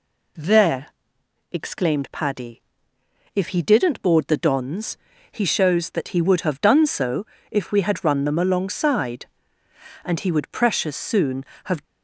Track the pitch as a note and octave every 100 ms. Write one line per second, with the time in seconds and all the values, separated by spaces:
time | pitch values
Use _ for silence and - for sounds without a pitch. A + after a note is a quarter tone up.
0 | _ _ _ - D3+ A3 F#3+ C3 - _
1 | _ _ _ _ _ - - - F3 D3
2 | C#3 - D3 C#3 A#2+ A2+ _ _ _ _
3 | _ _ _ - F3 F3 D3+ G#3+ F4+ A#3
4 | F#3 E3 - D3 D3+ C3+ B2+ F3+ - -
5 | _ _ _ - G3+ - F#3 F3 E3+ -
6 | - F3+ E3+ F3+ E3 C#3 G#3 C#4+ D4+ -
7 | B2+ C3+ G#3+ _ _ G#3 - G#3 F3+ G3
8 | E3 C#3+ C#3+ D3+ F#3 F3+ F#3+ - D4+ A#3
9 | B2 A#2+ - _ _ _ _ _ - -
10 | - E3 F#3+ D#3 - - A#3+ - D#3 -
11 | - A3 C#3 C3 - - - E3 _ _